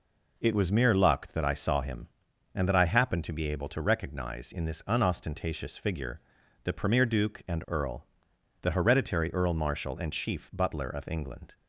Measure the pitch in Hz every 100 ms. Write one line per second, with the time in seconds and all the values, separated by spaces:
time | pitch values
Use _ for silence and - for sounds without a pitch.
0 | _ _ _ _ 117 104 90 107 123 95
1 | 92 67 - - 71 71 - 71 65 58
2 | - _ _ _ _ 95 92 92 87 117
3 | 127 87 78 78 76 73 71 - 80 110
4 | 73 71 58 57 - - 80 80 - 117
5 | 101 90 82 76 82 - 71 - 104 82
6 | 64 62 _ _ _ _ - - 101 123
7 | 123 110 104 - - 85 - 80 67 62
8 | - _ _ _ _ _ - 85 90 131
9 | - 85 80 90 90 80 76 71 71 69
10 | 82 - - 85 - 92 92 76 65 71
11 | - 80 67 57 76 -